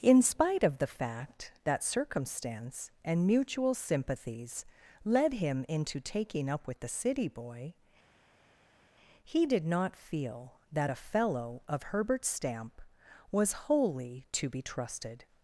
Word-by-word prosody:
In 255 0 +11
spite 345 +9 +4
of 140 -7 +5
the 140 - +2
fact 125 +1 -7
that - - +1
circumstance 125 - -3 0.2
and 165 +3 +3
mutual 260 +3 +4
sympathies 130 - -3 0.4
led 260 +7 +5
him 145 - -1
into 155 -3 -2
taking 150 -2 -3
up 145 +1 -3
with 125 -1 -8
the 120 - -8
city 250 - 0
boy, 120 +7 -11 1.5
he 330 +1 +3
did 240 - +3
not 175 +3 +1
feel 125 -5 -7 0.2
that 145 -2 +1
a 135 - -1
fellow 125 - -1
of 145 -2 -3
Herbert's 220 +6 +1
stamp 115 -4 -4 0.5
was 205 0 +2
wholly 135 - +1
to 145 - 0
be 130 +1 -6
trusted. 120 -2 -7
150 Hz, 130 wpm, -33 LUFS, -, 1.5 s, In